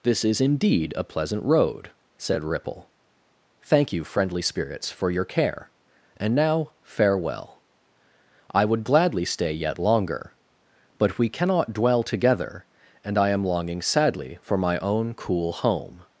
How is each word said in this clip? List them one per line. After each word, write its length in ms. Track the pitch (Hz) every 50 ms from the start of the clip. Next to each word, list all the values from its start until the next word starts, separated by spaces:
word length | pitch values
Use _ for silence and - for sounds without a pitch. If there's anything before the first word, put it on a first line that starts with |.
| -
"This 220 | 120 113 - -
is 160 | 110 110 -
indeed 520 | 131 139 147 139 214 208 143 87 78 76 -
a 60 | - 90
pleasant 400 | - - - 78 - - 107 -
road," 480 | 120 156 156 107 73 57 - - - _ _ _ _ _
said 260 | _ - - 87 80 76
Ripple. 460 | 78 80 71 - - - 85 - _ _ _ _ _ _ _ _ _ _ _ _ _ _ _ _
"Thank 300 | - 156 147 143 - -
you, 100 | 85 76
friendly 380 | - - 107 98 92 87 87
Spirits, 480 | 87 - - 92 76 69 71 - - -
for 220 | - - 95 90
your 140 | 90 90 -
care; 460 | - - 165 151 - - - - _ _ _ _ _ _ _ _ _ _
and 160 | _ 101 110 117
now 380 | 139 156 156 156 160 156 - _ _
farewell. 800 | _ - - - 107 101 98 95 82 78 60 50 50 - - _ _ _ _ _ _ _ _ _ _ _ _ _ _ _ _ _ _ _
I 140 | - 95 107
would 180 | 107 113 113 110
gladly 420 | 123 135 156 175 175 120 90 87
stay 280 | - - - 90 80 78
yet 240 | 80 80 76 69
longer, 560 | - 87 104 113 113 98 80 73 - - - _ _ _ _ _ _ _ _ _ _ _ _ _
but 220 | _ 110 98 - -
we 100 | 120 110
cannot 440 | - - 175 185 190 - 127 - 107
dwell 300 | 110 113 123 123 120 117
together, 640 | - - 95 117 123 123 90 78 - - 95 - _ _ _ _ _ _ _ _
and 140 | 101 101
I 120 | 104 98 101
am 160 | 101 98 98
longing 360 | 92 87 87 85 85 85 90
sadly 580 | - - - 151 151 139 - - 67 64 80 -
for 160 | _ - 104
my 200 | 95 92 90 87 -
own 340 | - 101 104 110 113 117 117
cool 380 | - - - 92 85 85 85
home. 520 | 87 - - 120 98 78 58 92 92 87 92 _ _ _